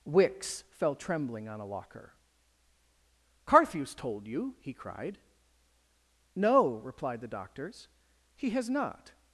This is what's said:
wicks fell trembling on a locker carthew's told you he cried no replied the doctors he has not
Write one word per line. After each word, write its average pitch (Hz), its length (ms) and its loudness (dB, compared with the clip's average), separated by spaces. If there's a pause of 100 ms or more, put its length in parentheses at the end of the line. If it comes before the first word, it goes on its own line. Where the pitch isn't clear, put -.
wicks - 640 2
fell 147 240 0
trembling 120 520 -4
on 107 120 -10
a 104 60 -10
locker - 500 -12 (1300)
carthew's 247 480 6
told 104 320 -4
you 135 340 -4
he 135 120 -10
cried 113 460 -10 (1160)
no 208 420 4
replied 123 440 -8
the 117 80 -10
doctors 113 600 -12 (480)
he 262 140 -2
has 233 200 -2
not 254 420 -4 (220)